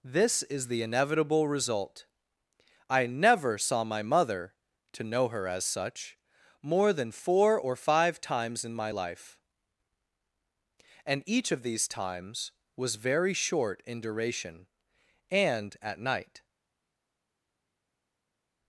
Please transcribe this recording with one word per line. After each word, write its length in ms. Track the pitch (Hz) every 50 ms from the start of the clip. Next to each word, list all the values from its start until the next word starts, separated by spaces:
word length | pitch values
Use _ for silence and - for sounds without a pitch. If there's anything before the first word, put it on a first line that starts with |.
| -
This 380 | 131 127 165 214 240 - - -
is 240 | - 143 139 123
the 140 | 120 120 117
inevitable 640 | 113 110 117 127 139 143 156 156 156 143 156 156 156
result. 580 | 147 147 139 120 120 113 101 95 - _ - - _ _ _ _ _ _ _ _ _ _ _ _ _ _ _ _ _
I 160 | 131 131 127
never 540 | 120 123 139 180 226 247 190 143 123 107 101
saw 240 | - - 135 113 113
my 180 | 110 107 107
mother, 540 | 104 110 143 175 170 117 101 90 87 98 _ _ _ _ _ _ _ _ -
to 100 | - 123
know 240 | 110 113 123 131
her 200 | 117 117 107 95
as 160 | 92 90 92 -
such, 540 | - - 98 92 120 _ - - - - _ _ _ _ _ _ _ _ _ -
more 280 | 143 165 185 202 208
than 200 | 196 147 123 113
four 480 | - - - 180 180 190 208 214 220 202
or 160 | - 127 127
five 440 | - - - 151 160 170 175 165 -
times 460 | - - 147 120 113 117 120 113 -
in 80 | 117 117
my 160 | 113 107
life; 540 | 110 107 101 90 87 85 - - - - _ _ _ _ _ _ _ _ _ _ _ _ _ _ _ _ _ _ _ _ _ _ _ _ _ _ _ _ _ - - - - _
and 160 | - 139 139 -
each 240 | - 220 254 - -
of 120 | 175 135 117
these 260 | 123 113 - - -
times 640 | - 117 98 92 90 90 92 98 113 - - - _ _ _ _ _
was 180 | - 127 123 107
very 380 | 107 110 127 139 160 180 196 185
short 500 | - - - 190 156 120 104 92 - _
in 140 | 123 120 117
duration, 680 | 110 113 107 110 113 120 113 - - 87 82 85 92 _ _ _ _ _ _ _ _ _ _ _ _ _
and 460 | 185 196 202 160 123 110 104 101 - -
at 180 | - 107 98 80
night. 440 | 113 131 127 95 - _ _ - _ _ _ _ _ _ _ _ _ _ _ _ _ _ _ _ _ _ _ _ _ _ _ _ _ _ _ _ _ _ _ _ _ _ _ _ _ _ _ _ _ _ _ _ _